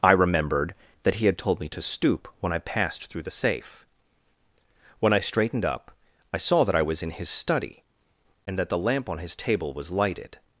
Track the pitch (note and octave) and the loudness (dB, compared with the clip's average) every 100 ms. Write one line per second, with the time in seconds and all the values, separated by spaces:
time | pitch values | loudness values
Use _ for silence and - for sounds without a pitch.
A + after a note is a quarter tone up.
0 | F#2+ F#2+ F2+ E2+ D2+ C#2+ F2+ - - _ | 6 6 4 2 0 -2 -2 -6 -20 _
1 | G2 G#2 G#2+ F#2 G#2 F2+ D#2 - - - | -2 2 0 2 0 -2 -2 -6 -4 0
2 | D#3 F2+ - _ F2+ E2+ - A2+ F2 - | 0 0 -6 _ -4 -4 -4 -2 -2 -4
3 | - E2+ D#2 - B2 C#2 - - _ _ | -10 -10 -6 -2 0 -2 -8 -20 _ _
4 | _ _ _ _ _ _ _ _ - _ | _ _ _ _ _ _ _ _ -20 _
5 | G#2+ G2+ - - A2 A#2+ F2 A#1+ - _ | 4 4 2 0 0 0 -2 -4 -10 _
6 | _ _ _ F#2+ - F3 G#2+ E2 D#2 D#2+ | _ _ _ -4 2 4 4 2 2 -2
7 | E2 - E2+ - - D3+ - - _ _ | -4 -4 -2 -2 0 -2 -4 -14 _ _
8 | _ _ _ _ - F#2+ F2+ F2+ G2+ C3+ | _ _ _ _ -6 -4 -2 0 0 -2
9 | B2 E2 E2+ - - G#2 D2+ C#2 D2+ F#2+ | -4 -6 -6 -6 -2 -2 -2 -8 -4 0
10 | G2+ F2 - - _ _ | 0 -2 -12 -20 _ _